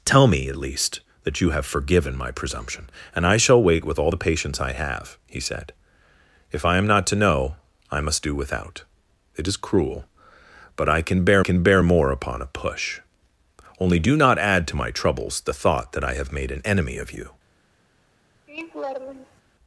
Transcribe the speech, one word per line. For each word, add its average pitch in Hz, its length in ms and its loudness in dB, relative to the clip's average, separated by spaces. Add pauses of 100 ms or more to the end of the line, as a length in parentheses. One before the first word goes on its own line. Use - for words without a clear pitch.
"Tell 135 220 6
me, 67 220 0
at 67 80 -8
least, 67 440 -6 (240)
that - 160 -4
you 87 100 2
have 76 140 -2
forgiven 71 520 0
my 62 140 -6
presumption, - 580 -10 (260)
and 85 120 0
I 101 100 4
shall 123 240 6
wait 82 240 4
with 76 140 -4
all 78 120 2
the - 80 -2
patience 73 420 -2
I 65 120 -4
have," 69 540 -8
he - 160 -12
said. - 320 -10 (760)
"If - 120 -6
I 87 140 2
am 101 100 2
not 101 200 4
to 101 80 0
know, 76 400 2 (360)
I 71 80 -4
must 73 240 -4
do 73 100 -4
without. 69 500 -8 (520)
It 82 120 -4
is 98 100 -4
cruel, - 480 -2 (720)
but 76 120 -2
I 80 140 2
can 92 240 0
bear 98 180 6
can 90 240 2
bear 95 180 6
more 85 300 4
upon 65 300 -6
a - 100 -12
push. - 480 -8 (800)
Only 87 200 4
do 123 160 2
not 127 240 4
add 92 280 2
to - 80 -8
my 60 160 -4
troubles 62 500 -2
the 73 120 -4
thought 67 380 -2
that 69 120 -4
I 65 100 -4
have 69 180 -6
made 67 200 -6
an 67 120 -8
enemy 95 340 0
of - 140 -12
you." - 220 -16 (2250)